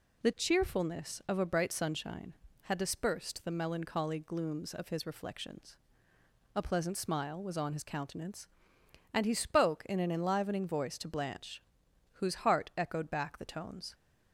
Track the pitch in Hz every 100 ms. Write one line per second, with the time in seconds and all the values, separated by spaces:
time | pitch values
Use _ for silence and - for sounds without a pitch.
0 | _ _ - - - 349 381 190 170 170
1 | 156 - - 190 180 170 175 - 160 156
2 | - 175 - - - - - 185 190 -
3 | 220 165 - - - 170 165 170 165 170
4 | 156 156 156 170 160 151 - - 170 160
5 | 160 - 110 - - - - - _ _
6 | _ _ _ _ _ 202 - 175 170 196
7 | - 156 143 165 196 165 147 147 - 151
8 | 139 165 170 - - _ _ _ - -
9 | - - 214 220 - 311 196 156 - 190
10 | 175 165 180 196 202 196 185 156 131 -
11 | 165 156 139 104 - - _ _ _ _
12 | _ - 190 - 226 170 - - 170 160
13 | 156 151 147 - - 156 156 185 - -
14 | _ _ _